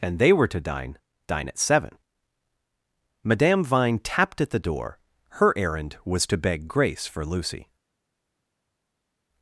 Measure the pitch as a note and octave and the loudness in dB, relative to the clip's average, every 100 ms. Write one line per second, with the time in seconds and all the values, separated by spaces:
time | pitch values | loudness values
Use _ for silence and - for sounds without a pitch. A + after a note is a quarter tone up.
0 | F2+ E2+ C#3 F#3+ A#2 F2 D2+ C#2 B1+ - | -4 2 4 4 2 0 -6 -6 -8 -14
1 | _ _ - D#2 C2 - - D3 D3 - | _ _ -6 -4 -4 -4 2 2 0 -16
2 | _ _ _ _ _ _ _ _ _ _ | _ _ _ _ _ _ _ _ _ _
3 | _ _ G#2+ A2 D#3 G3 C#3 C3 B2 A2+ | _ _ 0 4 4 4 2 2 2 0
4 | - - F#3+ - D3 A2 F2+ C#2+ A1+ - | -2 0 -2 0 -2 -2 -2 -6 -8 -14
5 | _ _ _ - - - F2+ D#2 D2+ - | _ _ _ 2 2 2 -2 -2 -6 -10
6 | - F2+ - F#2 F#2 D#2+ D#2+ C#3 B2 - | -4 -2 0 0 0 -2 -4 0 0 -2
7 | - - D2+ F2+ E2+ - - _ _ _ | -10 -8 -4 -4 -6 -10 -16 _ _ _
8 | _ _ _ _ _ _ _ _ _ _ | _ _ _ _ _ _ _ _ _ _
9 | _ _ _ _ | _ _ _ _